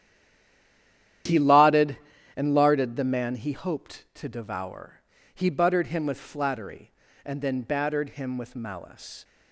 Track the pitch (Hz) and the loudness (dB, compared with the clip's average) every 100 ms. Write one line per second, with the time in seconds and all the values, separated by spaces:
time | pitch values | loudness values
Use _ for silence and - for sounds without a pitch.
0 | _ _ _ _ _ _ _ _ _ _ | _ _ _ _ _ _ _ _ _ _
1 | _ _ - 165 143 143 151 151 151 127 | _ _ 0 2 8 8 8 6 2 -2
2 | - _ _ - 147 143 147 143 127 117 | -16 _ _ -4 0 4 4 4 0 -2
3 | 131 127 120 123 135 135 185 156 - - | -2 -2 -2 -4 -6 -6 -6 -6 -10 -20
4 | _ - 139 117 107 95 92 101 87 - | _ -14 -10 -10 -8 -8 -8 -12 -18 -20
5 | _ _ _ - 185 143 175 175 139 165 | _ _ _ -4 -4 2 2 2 -2 -4
6 | 147 135 - 147 139 131 95 82 - _ | -4 -6 -10 -4 -4 -4 -10 -14 -20 _
7 | _ _ - 143 135 131 117 143 147 147 | _ _ -10 -6 -4 -4 -2 -2 0 -2
8 | 143 147 131 127 117 123 113 92 90 - | -4 -8 -8 -6 -8 -10 -10 -10 -14 -18
9 | - - - _ _ | -18 -20 -20 _ _